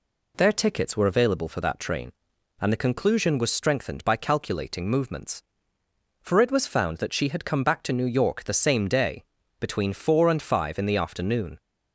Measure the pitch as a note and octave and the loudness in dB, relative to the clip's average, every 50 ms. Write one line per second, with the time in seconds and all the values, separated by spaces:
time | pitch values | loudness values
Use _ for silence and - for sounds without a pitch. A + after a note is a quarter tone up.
0 | _ _ _ _ _ _ _ - F3+ G#3 G#3 - - G#3+ - - E2+ - - G#2+ | _ _ _ _ _ _ _ 2 2 4 4 4 0 0 2 0 -2 -2 2 2
1 | G2+ G2 F2 B2 A#2+ A2 F#2+ D2+ E2 D#2+ - - E2+ D#2+ - _ - - F2+ C#2 | 2 4 4 4 4 4 2 0 -2 -6 -4 -2 -2 -2 -4 _ -4 -4 -4 -4
2 | B1 B1 _ _ _ _ _ _ _ _ _ _ - G2+ A2 - - B2+ B2 - | -6 -10 _ _ _ _ _ _ _ _ _ _ 0 0 0 2 0 -2 -2 2
3 | - G3+ A3+ A3 - F3 D3+ B2 A#2 A2+ - - - D#3 D3 A#2+ - - D2 C#2 | 0 2 2 2 2 0 2 2 0 0 -2 0 0 0 0 0 -2 -8 -10 -2
4 | - A2 A2+ - - - D3 D3+ - - G2 D#2+ - - - F2+ F2 G2 A#2+ C#3 | 0 0 0 0 0 0 0 0 0 -4 -4 -4 -4 -6 -6 -6 -2 0 0 0
5 | C3+ - F2 C#2 - - - - _ _ _ _ _ _ _ _ _ _ _ _ | -2 -4 -8 -10 -8 -10 -10 -10 _ _ _ _ _ _ _ _ _ _ _ _
6 | _ _ _ _ _ - E3+ G3 A#3+ - E3+ F3+ - - - B2+ G2 E2 E2 - | _ _ _ _ _ 2 4 4 4 4 2 -2 -2 0 0 0 0 0 -2 -4
7 | - - - - C#3+ C#3 D#3 E3 - - D#3 C#3 B2+ C#3+ D#3+ - - - C3 B2 | -6 -4 -2 -2 -2 -2 -2 -6 -4 -2 -2 0 2 0 0 0 -2 -4 -2 0
8 | B2+ B2 A#2 C3 B2 F#2 - - - - - - - D#3 C3+ A2+ G2+ F#2+ - C3 | 0 0 2 2 2 2 0 -4 -6 -2 -2 0 2 2 2 2 2 2 2 0
9 | B2 E2 - - _ _ _ _ _ _ _ _ - - - - G2+ G2 F#2+ - | 0 -2 -4 -8 _ _ _ _ _ _ _ _ -6 -4 -2 0 0 0 -2 -2
10 | - - D#3+ D#3 E3+ E3+ E3 D#3 - - C3 F#2+ D#2+ D2+ D#2+ - G2+ G2+ G#2 G2 | 0 2 4 4 4 4 2 0 0 0 0 0 0 -2 -4 -2 0 0 0 0
11 | E2+ - - - F2+ G2 A#2 A#2+ G2 D#2 D2+ - _ _ _ _ _ _ | 0 -2 -4 -4 -2 0 0 -2 -2 -6 -10 -14 _ _ _ _ _ _